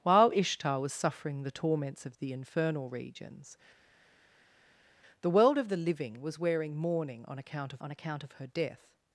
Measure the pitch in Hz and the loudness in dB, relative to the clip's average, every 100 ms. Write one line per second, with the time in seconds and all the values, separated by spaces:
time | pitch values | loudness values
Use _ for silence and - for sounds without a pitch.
0 | 180 185 233 202 175 - 151 135 139 - | 8 8 8 6 0 0 -2 0 -2 -2
1 | 165 - 156 139 135 - 160 156 143 - | -2 -2 -6 -6 -6 -4 0 0 -2 -8
2 | 135 - 139 131 131 165 160 151 131 123 | -14 -8 -8 -8 -4 0 0 -2 -6 -8
3 | 123 - - - 143 - - - _ _ | -10 -12 -16 -16 -20 -20 -20 -20 _ _
4 | _ _ _ _ _ _ _ _ _ _ | _ _ _ _ _ _ _ _ _ _
5 | - _ 175 185 240 285 226 185 165 156 | -20 _ 4 8 8 6 0 -2 -2 -2
6 | 127 113 147 156 170 165 156 151 165 170 | -6 -6 -10 -2 0 0 -2 -4 -2 -2
7 | 151 117 117 135 - 151 135 131 147 147 | -2 -10 -12 -12 -10 -8 -8 -10 -12 -10
8 | 160 147 143 - 139 165 151 - _ _ | -8 -8 -10 -14 -8 -4 -4 -6 _ _
9 | _ | _